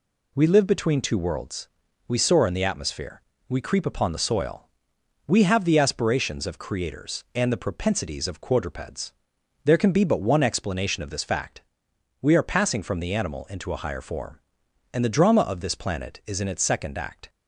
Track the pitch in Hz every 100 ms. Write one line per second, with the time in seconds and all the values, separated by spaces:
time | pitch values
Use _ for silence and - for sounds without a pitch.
0 | _ _ _ 135 160 196 190 185 165 143
1 | - 101 85 71 62 - - _ _ _
2 | - 120 - 170 104 90 95 73 69 -
3 | 69 - _ _ _ 127 - 196 147 -
4 | 104 80 - 110 64 50 _ _ _ _
5 | _ _ - 208 185 226 170 151 139 -
6 | 113 127 - 71 90 - - 98 85 -
7 | - - _ 123 123 117 - - 220 202
8 | 95 71 90 82 - 127 87 - 73 -
9 | - _ _ _ _ _ 139 165 208 175
10 | 185 92 101 151 127 - 104 92 98 -
11 | 78 78 - 90 - - _ _ _ _
12 | _ _ 135 160 - 180 202 110 - 90
13 | 87 104 90 69 - 95 - 80 76 67
14 | - 78 53 - _ _ _ _ _ 123
15 | 120 120 190 226 - 92 92 - - 78
16 | 62 - - 95 98 90 - 123 78 69
17 | 64 - - _